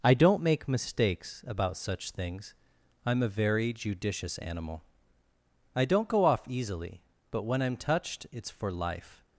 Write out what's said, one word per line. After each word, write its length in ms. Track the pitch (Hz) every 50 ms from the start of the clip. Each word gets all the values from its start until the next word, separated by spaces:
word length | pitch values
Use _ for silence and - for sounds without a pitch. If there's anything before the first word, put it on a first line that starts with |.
| -
I 120 | 127 131
don't 260 | 123 151 180 208 -
make 260 | 165 165 156 - -
mistakes 760 | - 123 120 - - - - 117 101 90 - - - - - -
about 300 | - 101 98 98 90 90
such 360 | - - - 95 - - -
things; 420 | - - 90 87 90 98 107 - - _ _ _ _ _ _ _ _ _ _
I'm 160 | 120 123 123
a 60 | 127
very 460 | 110 98 110 107 104 107 110 113 120 117
judicious 640 | - - 107 101 92 - 104 95 - - 87 -
animal. 460 | - - 82 85 85 82 80 80 80 - _ _ _ _ _ _ _ _ _ _ _ _ _ _ _ _ _ _
I 80 | 131 131
don't 240 | 131 180 208 226
go 160 | - 233 208 190
off 240 | 160 127 - -
easily, 540 | - 127 123 123 104 95 82 85 90 92 90 _ _ _ _ _ _
but 120 | - 110 101
when 180 | 113 127 131
I'm 140 | 135 127 127
touched, 500 | - - - 156 170 - - - - - -
it's 180 | - 120 - -
for 220 | - _ 113 101
life. 500 | 90 87 87 85 82 - - - - - _ _ _